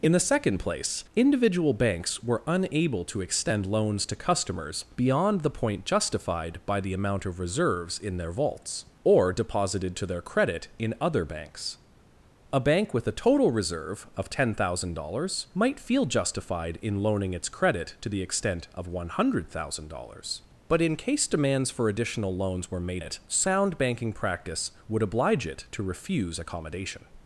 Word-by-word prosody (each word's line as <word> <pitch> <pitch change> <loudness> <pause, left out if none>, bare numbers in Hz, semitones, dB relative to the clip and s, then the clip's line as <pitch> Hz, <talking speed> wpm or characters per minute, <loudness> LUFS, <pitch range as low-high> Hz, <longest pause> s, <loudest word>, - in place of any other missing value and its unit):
In 160 +2 +6
the 180 - +7
second 285 - +4
place, - - -2
individual 230 - +5
banks 105 -6 +1
were 115 -2 0
unable 165 - +1
to 100 - -4
extend 100 +2 +1
loans 105 -1 +1
to - - -4
customers - - -1
beyond 155 +11 +3
the 150 - +1
point 100 -5 -3
justified 95 - 0
by 100 0 0
the 95 0 -4
amount 100 0 -2
of 90 -1 -7
reserves 90 -1 0
in 95 -2 -5
their 85 -1 -5
vaults, - - -3
or 90 - +7
deposited 95 -3 -1
to 100 - -3
their 90 -2 -5
credit - - 0
in 115 0 -2
other - - +2
banks. - - -8 0.7
A 135 - +4
bank 155 +8 +4
with 120 -2 0
a - - -2
total 260 +2 +6
reserve 85 -8 -3
of 95 0 -5
ten 130 -6 +2
thousand 90 -3 -1
dollars 95 - -3
might 235 +9 +1
feel 255 +1 +3
justified 85 -1 -1
in 100 -3 -2
loaning 100 -3 +1
its 90 - -3
credit - - 0
to - - -6
the 100 -2 -3
extent 90 -1 -1
of 90 -1 -9
one 85 -1 -6
hundred - - +1
thousand 75 - -6
dollars, - - -8 0.3
but 165 +1 +5
in 160 -2 +3
case 270 - +2
demands 135 -3 +2
for 115 -4 +1
additional 105 -3 -2
loans 95 -1 -3
were 90 - -4
made 90 0 -5
it, 85 +1 -7
sound 190 - +3
banking 120 -4 0
practice - - -3 0.2
would 110 0 -1
oblige 110 -4 +2
it - - -10
to - - -6
refuse 95 - -3
accommodation. 85 +2 -8
105 Hz, 170 wpm, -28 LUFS, 90-150 Hz, 0.7 s, the